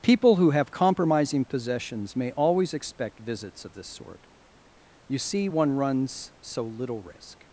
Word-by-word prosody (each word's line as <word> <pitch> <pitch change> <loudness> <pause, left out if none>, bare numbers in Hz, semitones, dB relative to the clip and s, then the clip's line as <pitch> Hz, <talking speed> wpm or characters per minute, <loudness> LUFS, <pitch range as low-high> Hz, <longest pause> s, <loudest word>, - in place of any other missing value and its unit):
People 240 -2 +7
who 175 -2 +6
have 145 -1 +1
compromising 155 -7 +2
possessions 120 -5 -5
may 125 -1 -2
always 170 +4 +2
expect 135 -7 -7
visits 110 -4 -10
of - - -16
this - - -15
sort. - - -16 0.8
You 135 0 -3
see, 200 - -1
one 160 -6 +2
runs 135 -1 -2
so - - -6
little 115 0 -7
risk." 90 - -20
135 Hz, 150 wpm, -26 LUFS, 120-165 Hz, 0.8 s, People